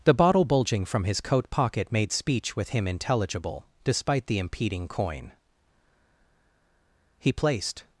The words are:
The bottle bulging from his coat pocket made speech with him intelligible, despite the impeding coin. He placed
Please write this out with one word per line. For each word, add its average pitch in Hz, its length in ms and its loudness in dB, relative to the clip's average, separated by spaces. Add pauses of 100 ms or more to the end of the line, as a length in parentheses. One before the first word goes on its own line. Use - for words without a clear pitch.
The 147 120 8
bottle 180 300 6
bulging 117 400 2
from 104 180 -2
his 95 180 0
coat - 300 0
pocket 117 400 0
made 107 200 0
speech - 440 -2
with 104 140 -4
him 104 180 0
intelligible, 90 760 -4 (180)
despite 139 420 0
the 107 140 -2
impeding 92 480 -4
coin. 78 460 -6 (1900)
He 139 120 2
placed - 520 -2 (160)